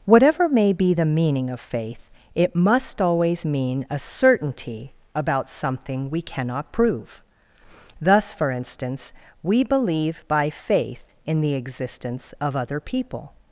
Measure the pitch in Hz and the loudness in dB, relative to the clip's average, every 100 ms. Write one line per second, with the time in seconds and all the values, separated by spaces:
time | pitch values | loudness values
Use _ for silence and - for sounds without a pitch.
0 | - 226 269 320 349 254 208 185 185 170 | 6 8 8 4 2 4 4 4 2 4
1 | 160 156 160 139 127 123 - 123 113 113 | 2 2 2 2 -2 -6 -6 -6 -6 -12
2 | - - _ - 175 175 185 247 - - | -18 -20 _ -2 0 2 4 2 0 -2
3 | 180 170 170 175 151 143 127 131 - 143 | 0 2 0 0 -2 -2 -2 -4 -4 -8
4 | - - 262 247 147 - - 110 127 - | -8 2 4 4 0 -6 -10 -12 -14 -18
5 | _ 151 147 139 - - 143 131 - 131 | _ -4 0 -2 -2 -6 -4 -4 -6 -6
6 | 135 160 - - 123 127 147 - 233 123 | -4 -6 -6 -6 -4 -6 -6 0 2 0
7 | - - _ _ _ _ - - - - | -8 -20 _ _ _ _ -20 -20 -20 -4
8 | 156 208 - - 143 123 123 - 127 135 | 4 4 2 -4 -2 -2 -8 -8 -8 -8
9 | - - - _ 160 226 262 269 226 160 | -12 -18 -20 _ 0 2 2 0 2 0
10 | 156 165 _ 151 147 - - 196 113 120 | -2 -4 _ 0 0 -6 0 0 0 -10
11 | - _ - 160 151 139 123 127 131 - | -18 _ -2 0 0 -2 -6 -8 -8 -6
12 | 123 123 - - 143 135 120 147 - 254 | -8 -8 -10 -6 -4 -4 -4 -6 -4 -6
13 | 254 117 143 _ _ | -6 -10 -12 _ _